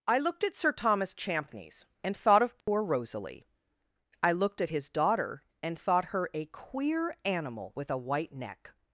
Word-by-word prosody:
I 235 - +6
looked 340 +7 -1
at 400 -4 +1
Sir 310 -3 +4
Thomas 205 -8 +2
Champneys 155 -6 -4 0.2
and 195 +1 -2
thought 205 -2 +8
of 240 0 +1
poor 210 0 0
Rosalie; 115 - -3 0.8
I 175 - +7
looked 200 +4 0
at 175 -4 0
his 150 -3 -1
daughter, 155 -3 +1 0.2
and 165 +1 -4
thought 180 +1 +2
her 180 -2 0
a 155 0 -4
queer 305 - -3
animal 160 - -3
with 145 +1 -7
a 135 - 0
white 145 +5 -3
neck." 125 -6 -12
180 Hz, 175 wpm, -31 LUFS, 150-215 Hz, 0.8 s, thought